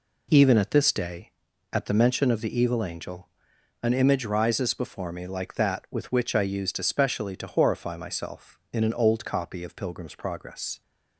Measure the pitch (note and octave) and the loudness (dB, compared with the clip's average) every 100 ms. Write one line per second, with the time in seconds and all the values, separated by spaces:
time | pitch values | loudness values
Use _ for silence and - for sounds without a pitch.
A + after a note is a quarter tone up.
0 | _ _ _ D3 C3+ A2+ G2 D3 - - | _ _ _ 6 8 6 6 2 2 -2
1 | F2 F2 - _ _ _ _ G2+ - G#2+ | -6 -8 -14 _ _ _ _ -4 0 4
2 | A#2+ - C3 A2 G#2+ B2 A#2+ A#2+ F#2+ E2+ | 4 4 0 0 -2 0 0 0 -4 -6
3 | F#2 F2+ - _ _ _ _ _ A#2+ B2+ | -10 -12 -14 _ _ _ _ _ -2 2
4 | C3+ C#3 A2+ G#2 A2+ A#2 B2 - B2 - | 4 2 0 0 2 0 -4 -4 -6 -6
5 | F2+ F2 F2+ F#2+ F#2 - G#2 F#2+ _ A2+ | -8 -6 -6 -6 -6 -2 -2 -2 _ -8
6 | - B2 A#2 A2+ G2 G2 F#2+ - - - | -2 -2 0 0 0 -2 -4 -4 -4 0
7 | C3+ - G2+ F#2 - - C3+ A#2 F#2 E2+ | 0 0 -6 -6 -4 2 2 2 -6 -8
8 | F2 - F2 E2+ - _ _ A#2 A2 A2+ | -8 -8 -8 -10 -18 _ _ 0 0 2
9 | A2 A2 - F#2+ E2+ F2+ F2 - F#2+ F2 | 2 2 -2 -4 -4 -8 -10 -8 -8 -8
10 | E2+ - F#2+ E2+ - - - - _ _ | -12 -8 -6 -6 -10 -12 -12 -12 _ _
11 | _ | _